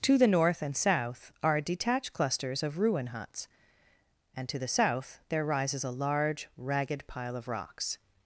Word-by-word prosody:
To 275 0 +7
the 255 -1 +8
north 170 -4 +4
and 140 -2 -4
south 130 -10 +1
are 155 -1 +4
detached 235 - 0
clusters 135 +1 0
of 150 +3 -3
ruin 200 - +2
huts, 115 -2 -8 0.9
and 130 -1 -7
to 145 - -2
the 130 -1 -5
south 125 +2 +1
there 155 -2 0
rises 140 -2 0
a 130 - -3
large, 145 +3 -1
ragged 140 +2 -2
pile 125 -1 -7
of 125 -1 -8
rocks. 110 -6 -4
140 Hz, 165 wpm, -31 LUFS, 130-165 Hz, 0.9 s, the